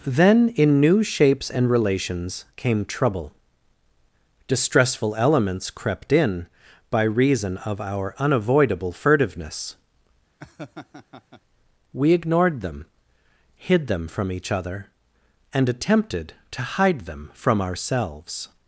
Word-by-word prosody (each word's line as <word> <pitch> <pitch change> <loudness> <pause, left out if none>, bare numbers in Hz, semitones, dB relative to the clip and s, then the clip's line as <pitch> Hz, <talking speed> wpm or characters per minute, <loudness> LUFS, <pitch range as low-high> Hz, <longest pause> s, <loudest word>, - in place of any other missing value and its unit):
Then 200 - +5
in 145 -1 +5
new 180 +9 +5
shapes 145 -9 +2
and 125 -1 +1
relations 95 -6 -2
came 110 -5 -1
trouble. 95 - -3 1.1
Distressful 125 -3 +2
elements 110 -8 +1
crept - - -5
in 90 -2 +2 0.4
by 110 -2 +1
reason 110 -4 +1
of 105 +1 -7
our 100 -1 -6
unavoidable 135 -7 +1
furtiveness; 110 - 0 2.2
we 145 +6 +3
ignored 170 -4 +2
them, 75 -6 -10 0.7
hid 175 -8 0
them 85 -5 -3
from 95 +3 -5
each 90 +3 -6
other, 95 +1 -6 0.6
and 135 -2 +1
attempted 210 - -1 0.2
to - - -6
hide 190 - 0
them 75 -2 -14
from 115 -6 0
ourselves. 90 - -5
115 Hz, 105 wpm, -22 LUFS, 95-145 Hz, 2.2 s, Then